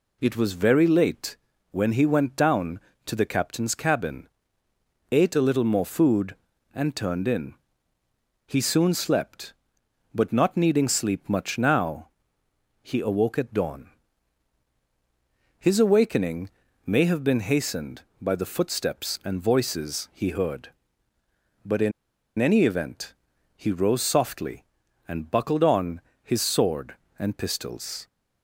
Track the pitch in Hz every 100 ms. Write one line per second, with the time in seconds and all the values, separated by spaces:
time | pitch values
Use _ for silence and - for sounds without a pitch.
0 | _ _ 123 113 110 90 104 139 170 160
1 | 131 - - - _ _ _ 90 110 113
2 | 151 147 139 - 151 120 87 90 _ _
3 | - 110 101 98 87 - 113 - 160 143
4 | 85 65 - _ _ _ _ _ _ _
5 | _ 135 180 156 131 131 117 104 87 -
6 | 160 107 98 - _ _ _ - 147 -
7 | 98 87 104 107 69 - _ _ _ _
8 | _ _ _ _ _ 139 - 160 175 170
9 | - 123 71 - - _ _ _ _ _
10 | _ - 110 117 151 - 170 147 139 -
11 | 107 98 - 98 - - 127 143 85 76
12 | - _ _ _ _ _ _ _ - 123
13 | 107 101 113 - 120 107 82 69 65 _
14 | _ _ _ _ _ _ _ _ _ _
15 | _ _ _ _ _ _ 175 196 214 208
16 | 226 123 87 82 95 _ _ _ - 110
17 | 170 165 139 127 98 147 - 85 71 64
18 | _ _ 95 92 90 - 175 - 87 -
19 | - - - 92 95 131 123 82 76 73
20 | - - 95 95 87 71 - _ _ _
21 | _ _ _ _ _ _ 101 104 107 -
22 | _ _ _ 110 131 220 139 90 71 -
23 | - _ _ _ _ _ 107 87 98 123
24 | - 151 127 - 76 - _ _ _ _
25 | - 85 78 113 123 156 160 107 87 85
26 | _ _ - 120 - - 101 76 65 -
27 | _ - 104 - 92 - 62 60 - -
28 | - _ _ _